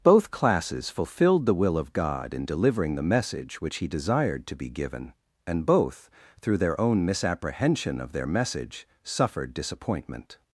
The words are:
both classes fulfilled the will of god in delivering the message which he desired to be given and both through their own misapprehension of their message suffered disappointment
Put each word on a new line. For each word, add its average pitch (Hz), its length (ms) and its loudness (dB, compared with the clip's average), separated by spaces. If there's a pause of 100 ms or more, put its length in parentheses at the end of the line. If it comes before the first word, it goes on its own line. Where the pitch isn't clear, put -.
both 202 280 8
classes 87 580 0
fulfilled 170 560 2
the 113 80 4
will 90 240 2
of 73 160 -4
god 73 400 -2
in 67 100 -4
delivering 82 520 0
the 71 80 -4
message 87 580 -2
which 80 160 -6
he 87 100 -4
desired 80 600 -2
to 78 80 -10
be 67 120 -8
given 64 460 -8 (320)
and 85 180 -2
both 110 460 2 (320)
through 104 160 2
their 85 240 2
own 110 240 2
misapprehension 87 960 -2
of 64 100 -10
their 65 140 -4
message 76 600 -4 (160)
suffered 69 500 -4
disappointment - 880 -8 (160)